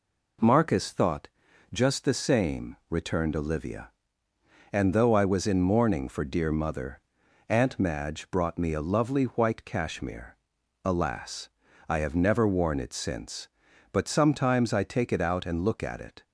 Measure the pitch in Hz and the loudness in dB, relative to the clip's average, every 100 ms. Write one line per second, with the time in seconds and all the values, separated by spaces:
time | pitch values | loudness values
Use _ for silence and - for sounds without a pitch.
0 | _ _ _ _ 113 139 160 101 - - | _ _ _ _ 6 6 4 0 0 0
1 | 98 73 - _ _ _ _ 95 131 - | 0 0 -8 _ _ _ _ 0 0 2
2 | - 123 - 127 85 65 58 65 _ 82 | -2 -2 2 2 2 -2 -8 -14 _ -4
3 | - 85 80 76 73 80 69 53 - _ | -2 -2 0 -2 -2 -4 -4 -10 -14 _
4 | _ _ _ _ _ _ - 104 98 104 | _ _ _ _ _ _ -4 0 2 4
5 | 120 107 98 95 104 95 90 110 117 80 | 4 4 4 2 2 2 4 4 2 0
6 | 65 - 73 85 80 78 78 71 65 - | -4 -6 -4 0 0 0 -2 -4 -8 -12
7 | _ _ _ _ - 110 131 - 92 76 | _ _ _ _ -2 2 2 0 -2 0
8 | 73 76 - 92 85 - 85 78 76 107 | -6 -8 -4 -2 -2 -2 -2 -2 0 0
9 | 117 139 123 - 113 110 - 98 78 - | 0 0 -2 0 0 0 -6 -6 -4 -6
10 | 64 57 57 _ _ _ _ _ 95 87 | -8 -10 -16 _ _ _ _ _ -2 0
11 | 76 57 - - - _ _ - - 82 | -2 -4 -12 -14 -14 _ _ -20 -4 -2
12 | 76 85 92 113 110 92 85 69 60 - | 0 2 2 4 2 2 0 -2 -4 -8
13 | - 60 55 - - _ _ _ _ 101 | -6 -8 -10 -14 -16 _ _ _ _ -2
14 | - - 151 139 131 127 117 101 95 - | 0 2 2 2 0 2 2 0 0 -2
15 | 120 92 85 90 87 85 95 - 65 58 | 0 0 0 -2 -2 -2 -2 -2 -8 -8
16 | 58 - _ | -14 -20 _